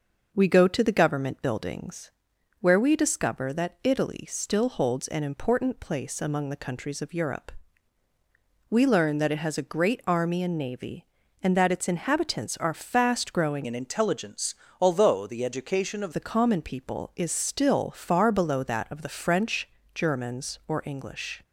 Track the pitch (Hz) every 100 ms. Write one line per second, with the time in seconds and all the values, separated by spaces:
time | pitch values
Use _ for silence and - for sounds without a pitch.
0 | _ _ _ 196 190 185 185 - 220 202
1 | 156 143 135 - 139 107 90 - - -
2 | - _ _ _ _ _ 180 180 269 311
3 | 302 - 131 - 131 160 175 _ 254 262
4 | 165 - - - - 202 247 - 131 127
5 | - 156 147 139 - 247 262 - - 151
6 | 123 - 151 147 143 143 - 123 147 139
7 | 147 170 156 - - - - _ _ _
8 | _ _ _ _ _ _ _ 226 269 196
9 | 156 147 151 147 160 151 139 156 180 254
10 | - 175 170 175 180 165 131 127 - -
11 | _ _ _ _ 190 185 185 180 - 175
12 | - 311 349 - 107 - 165 151 - 240
13 | 247 240 - - 151 143 139 120 131 -
14 | 214 139 104 - - - - _ 185 175
15 | 208 95 101 117 123 131 - 190 190 208
16 | 196 151 - 220 240 190 - 131 - 113
17 | - - 170 - - - 277 165 - -
18 | - 175 226 196 165 135 131 113 - 147
19 | 160 - - 175 226 - - _ _ -
20 | 165 131 123 123 - - - 156 - 139
21 | - - - - _